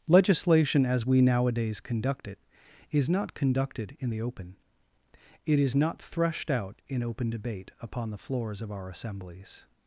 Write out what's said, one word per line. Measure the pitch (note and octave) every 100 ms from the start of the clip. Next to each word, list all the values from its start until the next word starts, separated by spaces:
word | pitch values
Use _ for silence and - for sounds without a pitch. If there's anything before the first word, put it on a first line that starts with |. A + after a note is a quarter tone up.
| -
Legislation, | F3+ G3 F3+ - D#3+ D3 C#3+
as | B2+ B2+
we | A#2 C3
nowadays | B2+ B2 B2 A#2 A2+ G#2+
conduct | - A#2 C3 C3+ G2+
it, | F#2+ _ _ - - -
is | D3 C3+
not | F#3 G#3
conducted | - C3+ B2+ C3+ - G2+ -
in | B2
the | A2
open. | A#2+ A#2+ F2+ F#2 _ _ _ _ _ _ _ _
It | - D3
is | C3+
not | C#3 D#3 -
threshed | - E3 E3 D#3 -
out | B2+ G2 - _
in | C3
open | A#2+ A2+ A#2+
debate | A2+ A#2 G2+ F#2+ _
upon | A2+ B2+ A2+
the | G#2
floors | - B2+ A2+ G2+
of | G#2+
our | G2+ F#2+
assemblies. | - A2+ G#2 F#2 F2+ F#2+ - _ _